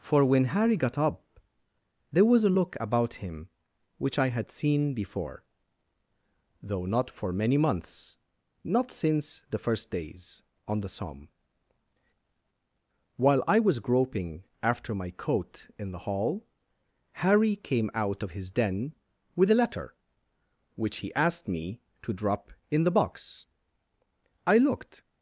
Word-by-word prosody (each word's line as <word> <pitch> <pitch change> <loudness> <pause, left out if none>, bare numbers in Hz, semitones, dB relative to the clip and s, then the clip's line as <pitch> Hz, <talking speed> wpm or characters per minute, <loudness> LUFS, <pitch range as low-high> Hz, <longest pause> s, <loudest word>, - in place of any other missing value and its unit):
For 145 -2 +4
when 130 0 +5
Harry 215 - +2
got 130 -5 -1
up 150 0 +1 0.9
there 185 +7 +7
was 235 0 +6
a 195 -3 +4
look 185 -1 +1
about 120 +1 -1
him 85 -2 -9 0.5
which 135 - -2
I 130 -1 +3
had 115 -3 -4
seen 145 -1 +1
before, 105 -6 -6 1.2
though 100 -3 -4
not 125 +6 0
for 90 - -5
many 110 +8 +2
months 145 - -1 0.5
not 250 +2 0
since 155 -1 +1
the - - -2
first 115 -1 -2
days 90 +2 -6 0.3
on 105 0 -1
the 100 -2 -6
Somme... 75 -6 -6 1.9
While 135 0 +4
I 220 - +5
was 190 - +3
groping 105 -10 -1 0.2
after 115 -1 -1
my 90 -2 -5
coat 90 - -4
in 100 -2 -7
the 90 +1 -11
hall, 115 - -2 0.8
Harry 205 +2 +5
came 120 - -1
out 105 -2 -2
of 100 - -4
his 95 +1 -6
den 115 - -1 0.4
with 190 +4 +4
a 220 +3 +7
letter 235 - -2 0.8
which 105 -1 -2
he - - -8
asked 170 0 +1
me 90 +4 -5 0.2
to - - -3
'drop 100 +1 -3 0.2
in 155 +2 +3
the 180 - +2
box.' - - 0 1.0
I 215 - +7
looked 275 +4 0
120 Hz, 140 wpm, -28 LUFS, 100-155 Hz, 1.9 s, there